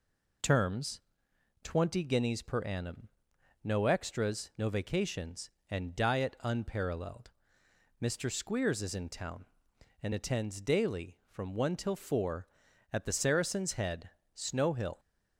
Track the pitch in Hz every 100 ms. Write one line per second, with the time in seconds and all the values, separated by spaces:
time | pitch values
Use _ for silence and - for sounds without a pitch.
0 | _ _ _ _ - 135 92 104 139 -
1 | _ _ _ _ _ _ - 160 165 185
2 | 147 127 120 117 - 120 - 92 87 85
3 | - _ _ _ _ _ 107 104 110 180
4 | - - 107 104 - - 107 101 92 175
5 | 196 - 82 90 - _ _ 98 90 87
6 | 113 131 131 - 120 117 110 110 92 85
7 | 90 - - _ _ _ _ _ _ _
8 | 117 - 127 - - 233 254 110 98 95
9 | 85 - 87 87 - _ _ _ - _
10 | 107 104 - 123 107 98 98 170 220 95
11 | 87 - _ - 92 98 143 175 196 190
12 | - 131 90 82 - _ _ _ _ 110
13 | - - 139 156 180 196 185 - 95 85
14 | - _ _ - - 127 151 131 92 82
15 | _ _ _